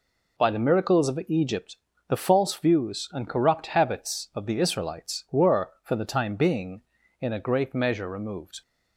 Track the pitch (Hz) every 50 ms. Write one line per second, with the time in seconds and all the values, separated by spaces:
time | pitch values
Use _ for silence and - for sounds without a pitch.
0 | _ _ _ _ _ _ _ _ 120 113 107 107 117 135 170 190 185 - 185 170
1 | 147 135 131 160 180 - 156 160 156 131 113 90 - - - _ _ _ _ _
2 | _ _ 131 - - - 185 196 202 - - - - 156 170 156 123 107 104 -
3 | - - - 139 117 - - 123 123 156 160 160 - - - 170 156 117 104 -
4 | _ - - - - _ _ 113 101 110 110 117 175 180 - 110 87 78 80 87
5 | _ - - - - _ - 135 170 185 139 101 92 - _ _ _ - 131 107
6 | 107 - - 135 117 104 101 101 151 185 160 107 90 92 92 101 _ _ _ _
7 | _ _ _ _ 135 120 113 101 - 127 123 135 139 135 - 127 123 123 117 101
8 | 98 90 95 101 107 107 101 87 76 _ - - _ _ _ _ _ _ _